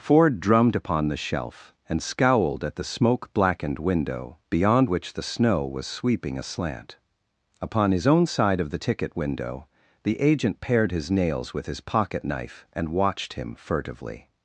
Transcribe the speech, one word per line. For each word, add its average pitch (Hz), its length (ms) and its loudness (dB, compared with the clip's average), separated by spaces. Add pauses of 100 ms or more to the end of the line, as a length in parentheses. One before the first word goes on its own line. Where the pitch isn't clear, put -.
Ford 151 380 6
drummed 113 360 4
upon 78 340 0
the 73 80 -2
shelf - 580 -8 (120)
and 80 140 -2
scowled 107 640 0
at 76 120 -6
the - 80 -6
smoke - 520 0
blackened 87 420 0
window, 71 600 -2 (120)
beyond 110 400 4
which 87 240 -4
the - 120 -8
snow 101 420 0
was 67 200 -8
sweeping 82 540 -4
aslant. 65 560 -8 (680)
Upon 101 300 2
his 90 160 2
own 165 180 6
side 101 360 0
of 78 80 -2
the 82 100 -6
ticket - 400 -4
window, 69 520 -4 (340)
the 107 180 -2
agent 139 400 0
pared 110 320 2
his 80 180 -4
nails 82 440 0
with 73 100 -4
his 73 160 -8
pocket - 460 -2
knife 64 480 -8
and 85 160 -2
watched 92 420 -2
him 58 220 -8
furtively. 62 760 -6 (160)